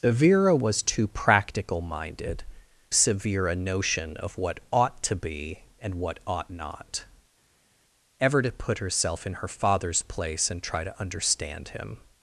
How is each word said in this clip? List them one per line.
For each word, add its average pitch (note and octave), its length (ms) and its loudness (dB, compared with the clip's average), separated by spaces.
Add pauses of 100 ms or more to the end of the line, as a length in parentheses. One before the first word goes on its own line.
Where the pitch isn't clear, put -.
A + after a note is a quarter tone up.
Vera E3+ 520 6
was A2 260 2
too - 260 2
practical G2+ 720 4
minded, D#2+ 640 -6 (480)
severe G2 560 2
a F2 80 0
notion F2+ 600 -2
of - 200 -8
what F2 220 -4 (140)
ought A#2+ 320 2
to G#2+ 100 -2
be D#2+ 480 -8 (160)
and G2+ 160 -6
what F2 320 -4
ought F2 240 -4
not, D#2 540 -10 (1160)
ever C3+ 220 4
to B2 80 0
put - 300 -4
herself F2+ 480 -2
in F#2 60 -6
her F2+ 140 -8
father's F#2 560 0
place D#2+ 460 -4
and F2 140 -6
try E2 200 -4
to - 160 -10
understand E2+ 720 -4
him. - 340 -12 (180)